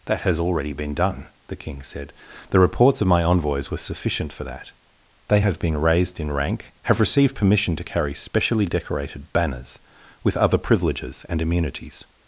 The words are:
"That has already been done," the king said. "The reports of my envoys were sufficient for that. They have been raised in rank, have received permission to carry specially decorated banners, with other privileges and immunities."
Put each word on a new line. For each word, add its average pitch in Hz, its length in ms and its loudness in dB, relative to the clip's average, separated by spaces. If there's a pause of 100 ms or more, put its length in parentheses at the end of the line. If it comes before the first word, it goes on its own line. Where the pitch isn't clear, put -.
"That 104 160 -2
has 85 180 2
already 82 340 0
been 73 200 -6
done," 85 340 -2 (200)
the - 80 -8
king 69 280 -10
said. 71 300 -10 (360)
"The 95 100 4
reports 120 420 4
of 95 60 4
my 87 160 4
envoys 76 480 2
were 80 60 -4
sufficient - 560 -4
for - 100 -12
that. 65 280 -12 (560)
They 104 120 4
have 101 200 2
been 80 180 0
raised 82 420 2
in 76 120 -4
rank, 71 420 -4 (100)
have - 180 0
received 139 340 4
permission 98 420 2
to 80 80 -8
carry 73 300 -2
specially 110 500 -2
decorated 73 680 -4
banners, 67 460 -2 (440)
with - 140 2
other 92 220 2
privileges 85 680 0
and 82 120 -2
immunities." 80 680 -4 (220)